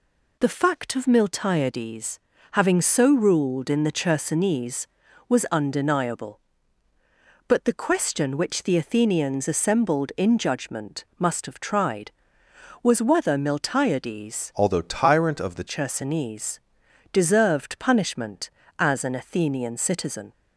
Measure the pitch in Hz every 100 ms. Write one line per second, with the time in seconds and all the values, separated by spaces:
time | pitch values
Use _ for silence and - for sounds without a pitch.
0 | _ _ _ _ 247 - 359 339 - 269
1 | 254 240 208 - 196 170 131 123 113 110
2 | - - _ _ _ - 190 180 - -
3 | 254 285 208 165 135 131 127 147 151 -
4 | 185 151 - 160 196 139 120 - - _
5 | _ - _ 240 - 165 143 143 143 143
6 | 123 110 107 104 _ _ _ _ _ _
7 | _ _ _ _ _ 247 - - - 370
8 | - - 139 139 180 - - 175 - 233
9 | 233 175 143 135 131 151 - 226 220 143
10 | 139 - 196 226 156 127 - 113 104 -
11 | - _ 175 - - - - 208 175 107
12 | 107 _ _ _ _ - - - 240 233
13 | 233 330 170 143 143 147 - 262 277 135
14 | 120 107 107 - - - 101 87 82 -
15 | - 156 165 147 92 87 90 - 139 -
16 | 135 160 120 107 - - _ _ _ _
17 | _ 196 165 214 214 147 - - - 240
18 | - - 113 98 - _ _ - 156 131
19 | 135 127 - 185 156 135 120 117 - 180
20 | 151 - 101 _ _